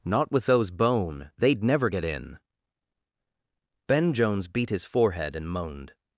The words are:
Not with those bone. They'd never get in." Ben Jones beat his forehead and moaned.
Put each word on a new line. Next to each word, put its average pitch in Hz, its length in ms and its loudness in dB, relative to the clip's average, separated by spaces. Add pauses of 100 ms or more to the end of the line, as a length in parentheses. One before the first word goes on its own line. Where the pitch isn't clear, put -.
Not 117 280 0
with 139 140 0
those 117 260 4
bone. 90 680 0
They'd 120 260 2
never 127 260 2
get 87 180 -2
in." 67 340 -6 (1500)
Ben 160 260 2
Jones 107 340 0
beat 120 220 -4
his 98 160 -2
forehead 85 500 0
and 80 140 -6
moaned. 78 440 -8 (240)